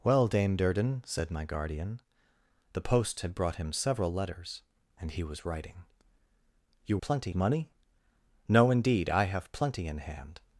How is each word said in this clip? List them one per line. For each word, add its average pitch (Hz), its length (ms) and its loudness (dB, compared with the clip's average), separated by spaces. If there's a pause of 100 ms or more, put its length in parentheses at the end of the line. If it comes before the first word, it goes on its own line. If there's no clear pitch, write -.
"Well, 127 240 6
Dame 101 280 2
Durden?" 101 500 2
said 82 240 -4
my 78 160 -4
guardian; 78 560 -6 (720)
the 92 80 -2
post 120 380 2
had 90 160 -6
brought 87 220 0
him 80 140 -4
several 113 400 0
letters, 87 520 -6 (360)
and 82 120 -6
he 85 120 -6
was 76 220 -10
writing. 85 400 -8 (1000)
"You 104 160 0
plenty 127 340 -4
money?" 123 360 0 (800)
"No, 117 220 8
indeed, 120 380 2
I 92 160 4
have 92 280 -4
plenty 131 340 -4
in 76 120 -6
hand." 76 420 -12 (180)